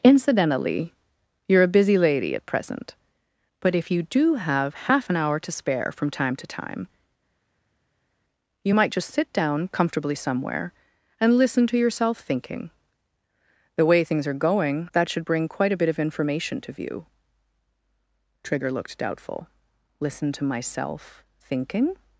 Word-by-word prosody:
"Incidentally, 200 - +5 0.5
you're 190 -1 +7
a 185 +2 +5
busy 200 0 +6
lady 150 -7 +2
at - - -6
present, - - -6 0.6
but 185 -1 +2
if 175 +1 -2
you 175 -1 +2
do 275 - +3
have 140 - -2
half 260 -6 +3
an - - +2
hour 150 -2 0
to 175 +2 -10
spare 140 -5 -2
from 145 - -3
time 135 -2 -2
to - - -14
time, - - -9 1.7
you 200 0 +2
might 215 +1 +5
just 185 - -3
sit 300 +2 -2
down 155 +3 0
comfortably 155 -5 -1
somewhere 135 +4 -4 0.5
and 230 +2 +6
listen 250 -1 +5
to 240 +1 0
yourself 230 -1 +1
thinking. 125 - -6 1.1
The 160 - +4
way 170 0 +6
things 155 -3 -2
are 140 +3 0
going, 170 -3 0
that 170 0 +3
should 165 -1 -4
bring 160 -1 0
quite 200 +4 +1
a - - 0
bit 170 -2 +1
of 160 - -1
information 155 0 -2
to - - -11
view." - - -9 1.4
Trigger 135 -3 -2
looked - - -7
doubtful. - - -7 0.5
"Listen 145 0 -3
to 140 - -6
myself 125 -3 -6
thinking?" 200 - -2
165 Hz, 150 wpm, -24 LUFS, 145-200 Hz, 1.7 s, you're